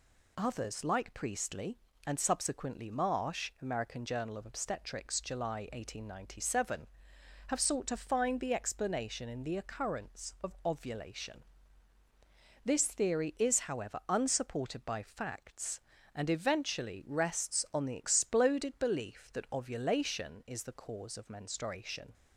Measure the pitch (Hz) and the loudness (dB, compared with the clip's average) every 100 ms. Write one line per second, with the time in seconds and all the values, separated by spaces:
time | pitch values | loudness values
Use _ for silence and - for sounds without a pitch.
0 | _ - - - 226 - 110 - 147 226 | _ -20 -14 -2 -2 0 -2 -2 2 2
1 | - - 123 101 - 98 135 240 _ _ | 0 -4 -4 -2 -4 -2 -4 -6 _ _
2 | - 143 - 185 - 139 135 - 110 117 | -4 0 4 4 2 -2 -4 -6 -6 0
3 | 190 131 120 175 - - 131 120 117 - | 2 4 2 -2 -6 -6 -2 0 0 -4
4 | 120 123 113 107 110 - - 196 - 123 | -2 -2 -2 -6 -8 -6 -4 -4 -4 -8
5 | - - - 127 117 110 104 123 110 110 | -2 -4 -2 -2 -2 -2 -6 -8 -8 -8
6 | 107 95 98 - - 247 247 87 - - | -8 -10 -10 -4 2 2 2 -2 -6 -18
7 | - - - - - 262 - 285 - 240 | -20 -20 -18 -16 -4 2 4 2 0 -6
8 | - 254 247 254 254 240 - - 208 160 | 0 2 4 2 0 0 0 0 0 0
9 | 110 - 117 120 139 180 - - 254 135 | -2 -6 -6 -4 -2 -2 -4 -2 -2 -2
10 | 101 - - - 185 - 170 151 131 113 | -6 -10 -10 -6 -8 -2 -2 0 -4 -6
11 | 76 - - - - - - - _ - | -6 -8 -8 -10 -20 -20 -20 -20 _ -20
12 | _ _ - - - - 226 294 - - | _ _ -20 -20 -20 -6 4 4 4 4
13 | 196 160 160 - 240 - - 127 104 - | 4 4 0 2 4 4 2 -4 -4 -6
14 | - 202 262 - 262 151 127 127 - 110 | 2 4 4 2 2 -2 -2 -4 -4 -4
15 | 101 - 196 - - - - - _ - | -6 -6 -6 -6 -14 -6 -4 -4 _ -20
16 | - - 147 160 220 311 277 - 117 95 | -10 -2 2 4 4 4 2 -2 -4 -8
17 | - 147 170 - - - - 151 135 113 | -2 2 2 2 2 0 2 0 0 -2
18 | - - - 226 254 285 277 - 254 165 | 4 4 6 6 8 6 -2 0 2 2
19 | 104 - - 127 - 135 127 117 139 262 | -2 -12 -8 -6 -4 -4 -2 -2 2 2
20 | - - 80 90 - 120 - - - 107 | 2 -2 -6 -10 -8 -6 -6 -10 -8 -8
21 | 101 - - 104 95 - 113 90 - - | -6 -10 -8 -10 -8 -4 -4 -4 -6 -8
22 | - - _ | -8 -18 _